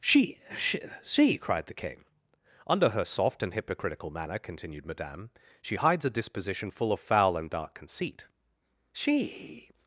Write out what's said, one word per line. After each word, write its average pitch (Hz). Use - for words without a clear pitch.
"She! -
she!" -
she -
cried 85
the -
king. 67
"Under 170
her 98
soft -
and 92
hypocritical 87
manner," 80
continued 78
Madame, 80
"she -
hides 156
a 131
disposition 101
full 110
of 98
foul 98
and 80
dark 80
conceit." -
"She!" -